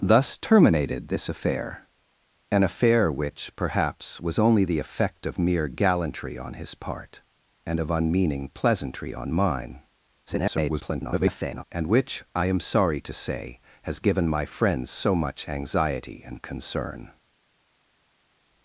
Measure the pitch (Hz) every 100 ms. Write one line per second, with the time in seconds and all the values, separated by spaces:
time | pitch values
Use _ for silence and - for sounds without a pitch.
0 | 90 113 135 - - 220 131 80 69 64
1 | - 87 - 80 85 67 - - _ _
2 | _ _ _ _ _ 101 95 - 120 117
3 | 92 67 73 - - - 87 98 78 -
4 | - - 85 80 110 110 87 78 65 -
5 | 104 _ - 65 87 87 76 60 98 90
6 | 82 - 67 69 65 - - - - -
7 | - - _ _ _ _ 82 82 78 82
8 | 82 90 90 69 67 - 120 110 69 -
9 | 78 55 64 82 98 65 60 65 _ _
10 | _ _ - - 80 - 76 76 - 76
11 | - 82 92 - 71 - - 87 80 117
12 | 135 - - 87 90 92 - 113 92 73
13 | - 67 - 64 58 60 _ _ - 78
14 | 107 92 82 76 73 - 107 76 64 -
15 | 110 92 71 - - 71 71 90 78 65
16 | - 57 62 62 - 67 - 78 62 65
17 | 53 - _ _ _ _ _ _ _ _
18 | _ _ _ _ _ _